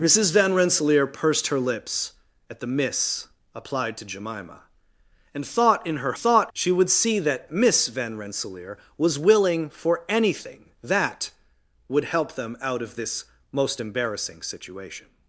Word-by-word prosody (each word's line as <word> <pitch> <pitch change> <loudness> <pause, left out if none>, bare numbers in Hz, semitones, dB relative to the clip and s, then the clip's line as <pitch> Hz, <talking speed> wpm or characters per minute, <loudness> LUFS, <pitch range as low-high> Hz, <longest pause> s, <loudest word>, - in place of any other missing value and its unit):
Missus 190 +3 +6
Van 190 0 +5
Rensselaer 150 -6 +4
pursed 150 +3 0
her 140 - 0
lips 125 -4 -3 0.4
at - - -15
the - - -8
"Miss" 130 +2 -1 0.3
applied 125 -5 -5
to 110 - -11
Jemima, 100 -2 -10 0.7
and 145 0 -7
thought 230 -4 +3
in 160 -2 -3
her 130 -2 -3
thought 235 -3 +3
she 180 - +1
would 185 0 +3
see 220 +2 +4
that 150 -5 -2
"Miss 230 +8 +5
Van 120 -4 -6
Rensselaer" 100 -2 -8 0.2
was 160 -1 +1
willing 175 -3 +4
for 170 +3 -2
anything 215 -4 -1
that, - - -1 0.6
would 145 +2 +1
help 165 -3 -2
them 115 +1 -7
out 130 -2 -3
of 115 -2 -10
this 115 -2 -5 0.3
most 135 -2 -1
embarrassing 115 -1 -5
situation. 95 +1 -11
145 Hz, 150 wpm, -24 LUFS, 120-180 Hz, 0.7 s, Missus